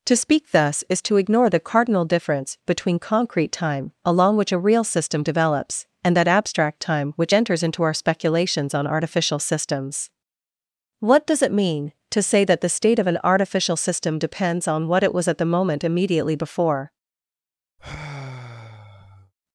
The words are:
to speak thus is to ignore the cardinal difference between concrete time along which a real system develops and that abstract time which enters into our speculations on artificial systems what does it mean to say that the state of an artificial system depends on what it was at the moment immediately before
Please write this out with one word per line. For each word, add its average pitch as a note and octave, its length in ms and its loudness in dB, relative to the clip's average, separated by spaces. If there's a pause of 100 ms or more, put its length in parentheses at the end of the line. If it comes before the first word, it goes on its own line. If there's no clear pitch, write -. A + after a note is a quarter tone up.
to B3 100 4
speak - 360 0
thus D3 380 2
is F#3 140 0
to G#3 140 0
ignore G#3+ 320 2
the E3+ 100 2
cardinal A3+ 460 0
difference D#3 600 -2
between F3 320 -2
concrete A3 540 -2
time C#3+ 400 -6 (120)
along F3+ 320 2
which G#3 160 0
a F3+ 80 0
real G#3+ 240 2
system D#3+ 380 -2
develops D#3 640 -2 (180)
and F3 140 4
that E3+ 100 4
abstract F3 520 0
time D3 380 -2
which E3 180 2
enters G3 300 2
into E3 200 -2
our D#3+ 100 2
speculations D#3+ 800 -2
on C#3+ 140 -2
artificial D#3 520 -2
systems C#3+ 680 -4 (920)
what C4 260 4
does D#4 160 2
it A3 80 0
mean D#3+ 400 0 (200)
to G#3 120 0
say G3+ 220 4
that F3+ 160 2
the F3 80 -2
state A3+ 300 2
of F#3+ 80 0
an E3+ 180 0
artificial F#3 500 2
system D#3+ 440 -2
depends E3+ 500 -2
on D#3+ 180 -2
what F3+ 160 2
it G3 100 0
was F3 140 -2
at E3 100 0
the E3+ 80 0
moment E3+ 380 0
immediately E3+ 540 0
before D3 540 -2 (2750)